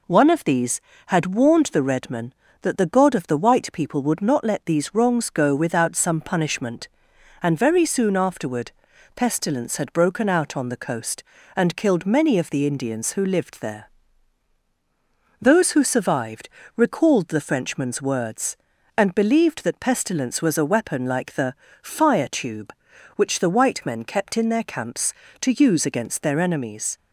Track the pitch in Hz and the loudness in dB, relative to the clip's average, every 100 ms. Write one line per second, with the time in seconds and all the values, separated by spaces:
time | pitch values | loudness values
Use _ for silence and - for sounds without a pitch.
0 | - 180 294 339 - 127 120 - _ _ | 4 6 6 4 2 0 0 -6 _ _
1 | - 185 180 202 277 330 294 160 135 127 | 0 0 0 4 4 6 2 0 0 -4
2 | - 120 117 _ _ _ 190 - 185 254 | -4 -10 -10 _ _ _ -4 0 2 4
3 | 285 226 - 151 214 247 - - 143 151 | 4 2 0 2 4 2 0 -8 -4 -2
4 | 139 160 202 277 226 202 - 156 - 208 | -2 0 0 0 0 -4 -2 -2 -2 0
5 | 247 240 - - 147 139 170 180 165 170 | 2 0 -2 0 0 2 0 2 0 0
6 | 180 160 - 165 156 - 120 120 - _ | -2 -2 -2 -4 -2 -4 -8 -10 -16 _
7 | _ _ _ - 175 160 262 359 330 - | _ _ _ -4 -2 2 2 2 2 0
8 | 220 190 185 - 135 123 120 _ _ _ | 0 2 -2 -4 -6 -6 -8 _ _ _
9 | _ - 247 - - 131 117 - 139 - | _ -2 -2 -2 -4 -4 -6 -6 -4 2
10 | 180 185 208 175 143 143 123 120 - 117 | 0 2 0 0 -2 -6 -6 -8 -8 -8
11 | - - _ _ - - 180 - 208 180 | -8 -10 _ _ -10 -2 -2 0 0 0
12 | 190 254 320 202 156 143 143 143 120 110 | 0 2 2 0 0 -2 -2 -2 -6 -6
13 | 110 - 190 185 - - 110 107 - _ | -6 -4 -2 -2 -4 -12 -10 -10 -18 _
14 | _ _ _ _ _ _ _ _ _ _ | _ _ _ _ _ _ _ _ _ _
15 | _ _ _ _ 240 339 359 302 262 240 | _ _ _ _ 6 6 6 2 2 0
16 | 190 143 113 110 - - - - 233 - | 0 -2 -2 -12 -18 -20 -14 0 0 4
17 | 320 254 165 156 - 139 - - 127 - | 4 4 2 -4 -2 -4 -4 -6 -6 -4
18 | 135 131 117 110 - - _ _ _ - | -4 -2 -4 -8 -10 -10 _ _ _ 0
19 | 202 196 208 294 330 - 175 - 254 254 | 2 2 2 4 2 0 -6 -4 -2 -2
20 | - 170 123 - 165 151 147 220 - 135 | -2 -4 -4 -2 -2 0 0 0 -2 -6
21 | 127 127 - - 131 - _ _ - - | -2 -4 -4 -4 -4 -6 _ _ -16 0
22 | 311 214 127 - 123 107 101 - _ - | 2 2 -2 -6 -8 -10 -14 -20 _ -20
23 | - - 202 - 180 208 262 - - 113 | -14 -2 -2 0 0 2 2 0 -8 -8
24 | 113 202 - 226 226 226 220 - 117 - | -4 -6 -4 -4 -2 -2 -4 -8 -8 -6
25 | - - - _ - 247 190 165 139 - | -8 -8 -20 _ -4 4 4 4 0 -4
26 | 113 - 156 143 180 160 117 104 - - | -6 -6 -2 0 0 -2 -4 -8 -10 -10
27 | _ | _